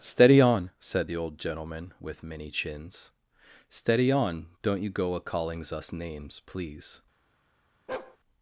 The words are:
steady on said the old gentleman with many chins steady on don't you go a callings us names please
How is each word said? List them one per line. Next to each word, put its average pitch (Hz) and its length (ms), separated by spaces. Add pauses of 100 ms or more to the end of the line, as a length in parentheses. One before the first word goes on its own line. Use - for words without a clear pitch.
steady 135 380
on 110 380
said 82 300
the 85 100
old 82 220
gentleman 80 600
with 78 200
many 78 300
chins 78 640 (560)
steady 123 420
on 87 360 (140)
don't 101 220
you 104 60
go 90 260
a 87 60
callings 82 500
us 78 220
names 78 480
please 78 600 (1400)